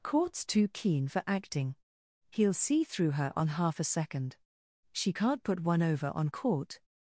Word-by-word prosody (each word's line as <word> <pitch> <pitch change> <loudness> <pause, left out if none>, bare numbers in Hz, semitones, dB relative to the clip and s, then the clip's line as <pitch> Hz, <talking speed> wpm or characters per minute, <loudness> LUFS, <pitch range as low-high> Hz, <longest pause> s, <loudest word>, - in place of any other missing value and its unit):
"Court's 340 +4 0
too 210 -1 +4
keen 170 -9 0
for 180 +7 -2
acting. 150 -9 -2 0.5
He'll 210 -3 +3
see 295 - +3
through 180 - 0
her 140 -1 -1
on 160 - +1
half 165 +1 0
a - - 0
second. 145 -5 -2 0.5
She 190 - 0
can't 240 - 0
put 190 -4 0
one 170 0 +3
over 150 -4 +1
on 155 -1 0
Court." 155 - -2
170 Hz, 170 wpm, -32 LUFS, 150-205 Hz, 0.5 s, too